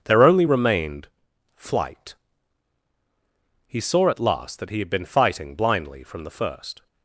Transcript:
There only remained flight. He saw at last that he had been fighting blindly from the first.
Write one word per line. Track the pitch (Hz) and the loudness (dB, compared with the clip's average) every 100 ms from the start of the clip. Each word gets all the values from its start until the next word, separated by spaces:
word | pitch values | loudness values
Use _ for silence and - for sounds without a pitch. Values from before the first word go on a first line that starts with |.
There | - 110 | 4 6
only | 139 185 | 8 6
remained | 170 131 120 95 78 73 - _ _ _ _ _ | 2 2 2 0 -2 -10 -16 _ _ _ _ _
flight. | - 120 67 - - - _ _ _ _ _ _ _ _ _ _ _ _ _ _ _ | -4 -4 -4 -10 -20 -20 _ _ _ _ _ _ _ _ _ _ _ _ _ _ _
He | 117 | -8
saw | - 175 185 | 0 2 2
at | 117 | 0
last | 117 69 60 - | -2 -2 -8 -14
that | - | -10
he | 107 | -8
had | 90 | -4
been | 95 85 | -6 0
fighting | - 120 - 73 | 2 2 0 -12
blindly | 71 113 104 73 67 | -4 -2 -2 -4 -16
from | - 85 | -16 -14
the | 78 | -14
first. | - 101 65 - - _ _ | -8 -8 -8 -18 -20 _ _